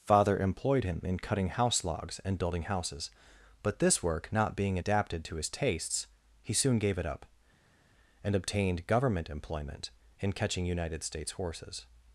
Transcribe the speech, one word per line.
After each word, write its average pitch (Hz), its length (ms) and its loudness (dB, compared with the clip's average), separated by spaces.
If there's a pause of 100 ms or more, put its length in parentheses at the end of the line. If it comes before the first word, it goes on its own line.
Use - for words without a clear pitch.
Father 101 340 6
employed 101 460 2
him 87 200 -2
in 90 160 0
cutting 98 300 0
house 120 340 2
logs 85 420 -4
and 95 140 0
building 87 240 0
houses, 85 480 -4 (520)
but 104 160 0
this 180 220 4
work 80 300 0
not 107 240 2
being 98 240 0
adapted 95 480 0
to - 100 -8
his 78 140 -4
tastes, - 580 -2 (340)
he - 120 -6
soon 120 260 4
gave 98 200 0
it 78 80 -2
up, - 180 -8 (1000)
and 101 120 2
obtained 92 520 0
government 110 420 2
employment 76 600 -8 (280)
in 98 140 0
catching 95 320 -2
United 85 380 -2
States - 300 -8
horses. - 520 -8 (300)